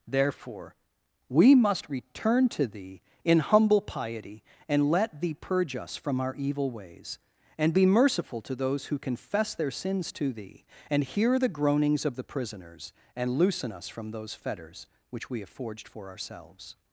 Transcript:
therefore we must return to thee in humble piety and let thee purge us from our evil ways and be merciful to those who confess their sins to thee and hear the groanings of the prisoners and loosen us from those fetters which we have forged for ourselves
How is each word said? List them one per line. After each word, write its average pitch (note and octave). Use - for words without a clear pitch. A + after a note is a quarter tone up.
therefore A#2+
we G3+
must A3
return A3+
to C#3+
thee F#2+
in E3
humble G#3
piety A2+
and D3
let F3
thee E3
purge F3
us F2+
from C3
our C3
evil C#3
ways F#2
and D#3
be F#3+
merciful F#3+
to C3+
those C3+
who D3
confess G3+
their C#3+
sins F#3+
to C#3
thee G2+
and C#3+
hear A#3
the B3+
groanings D3
of C3
the B2+
prisoners F#2
and B2
loosen E3
us F#2
from A2
those A2
fetters E2+
which -
we A#2+
have G2
forged A2+
for G2
ourselves F#2